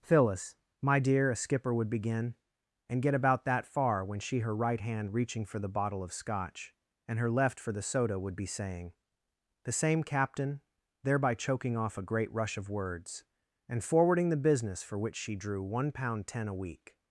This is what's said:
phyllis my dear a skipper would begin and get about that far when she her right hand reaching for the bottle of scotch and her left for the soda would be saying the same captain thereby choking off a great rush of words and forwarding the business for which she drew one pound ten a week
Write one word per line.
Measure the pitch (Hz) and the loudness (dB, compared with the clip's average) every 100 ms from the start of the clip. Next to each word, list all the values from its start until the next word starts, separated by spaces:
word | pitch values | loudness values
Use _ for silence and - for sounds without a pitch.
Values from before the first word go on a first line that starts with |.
phyllis | - 160 117 95 - - _ _ | 6 6 6 2 -8 -18 _ _
my | 139 139 | 2 4
dear | 131 135 135 | 4 4 4
a | |
skipper | 117 - 135 127 | 0 0 0 2
would | 117 110 | 0 0
begin | 113 110 113 120 - _ _ _ _ - | -2 -2 -2 -4 -8 _ _ _ _ -4
and | 123 | 0
get | 143 | 2
about | 139 131 127 | 4 4 2
that | - 123 | 2 -2
far | - - 131 101 | -2 0 2 2
when | 95 101 | 0 -6
she | - 131 | -2 -2
her | 113 | 0
right | 107 117 117 | 0 0 0
hand | 107 110 104 | -2 -4 -2
reaching | 110 120 113 | -2 -2 -2
for | 101 107 | -4 -4
the | 101 | -4
bottle | 101 101 98 | -2 -2 -2
of | 90 | -6
scotch | - - 101 90 - - _ _ _ - | -8 -4 -4 -4 -8 -16 _ _ _ -4
and | 113 | 0
her | 117 | 2
left | 120 135 - | 4 2 0
for | - | -6
the | 104 | -4
soda | - 131 117 95 | -2 0 0 0
would | 95 92 | -4 -6
be | |
saying | 95 - 98 90 87 _ _ _ _ _ _ _ | -6 -6 -6 -6 -10 _ _ _ _ _ _ _
the | - | -6
same | 120 156 160 | 0 2 2
captain | - 139 135 - 139 143 _ _ _ _ | 0 0 0 0 -4 -6 _ _ _ _
thereby | 135 139 135 | 0 2 2
choking | 117 - 131 127 117 | 0 -2 -2 0 -2
off | 110 98 | -2 -4
a | |
great | 92 110 110 | -2 -2 0
rush | 110 107 - | -2 -4 -4
of | 98 | -6
words | 104 95 87 - - _ _ _ _ - | -4 -4 -6 -8 -14 _ _ _ _ -6
and | 120 | -6
forwarding | - 160 170 175 175 | 2 6 6 4 2
the | 156 | 2
business | 147 139 113 90 | 4 2 0 -6
for | - 101 | -8 -4
which | 107 | -4
she | - - | -4 -8
drew | 101 101 101 | -6 -4 -4
one | 98 113 147 | -2 -2 -2
pound | 135 127 110 | -2 -4 -4
ten | 95 120 107 | -4 -6 -4
a | |
week | 95 92 80 - _ _ | -4 -6 -10 -18 _ _